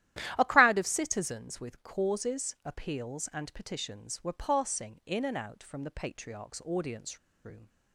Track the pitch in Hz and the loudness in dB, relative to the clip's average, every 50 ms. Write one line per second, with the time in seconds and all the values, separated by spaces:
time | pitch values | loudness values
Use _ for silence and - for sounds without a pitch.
0 | _ _ _ - - - - - 247 - - 285 247 233 214 196 185 - - - | _ _ _ -10 -8 -4 2 2 2 8 10 10 10 10 8 4 2 2 0 0
1 | 311 - - 208 165 - 120 110 120 123 - - 127 120 - - _ - - - | 0 0 0 -2 0 -2 -4 -6 -8 -10 -10 -8 -8 -10 -10 -12 _ -6 0 2
2 | 190 196 202 208 - 240 262 269 - - - _ _ 147 - - - 185 151 127 | 2 2 2 2 0 -2 -2 0 -4 -6 -6 _ _ -8 -8 -6 -4 -2 -2 -2
3 | 117 117 135 151 - - - 151 147 139 _ - - - - - - - 101 104 | -2 -4 -4 -6 -6 -4 -4 -6 -6 -6 _ -12 -8 -6 -6 -6 -4 -6 -8 -12
4 | 110 113 - - - 170 175 - - - 285 277 269 - - - - - 220 - | -8 -10 -10 -4 -4 -6 -6 -4 2 4 4 4 4 2 -4 -4 -6 -8 -14 -16
5 | _ - 175 220 269 277 240 143 107 104 - _ - - - 139 139 151 _ - | _ -4 -2 0 0 0 -2 -4 -6 -6 -10 _ -14 -10 -8 -6 -6 -6 _ -6
6 | - 143 - - - 120 110 104 104 - - - - 160 170 180 165 139 117 107 | -6 -6 -6 -8 -12 -10 -10 -10 -10 -10 -12 -10 -4 -2 -2 0 0 -2 -6 -6
7 | - - - - _ _ _ _ _ 110 107 107 113 110 _ _ _ _ | -8 -12 -14 -14 _ _ _ _ _ -16 -16 -16 -20 _ _ _ _ _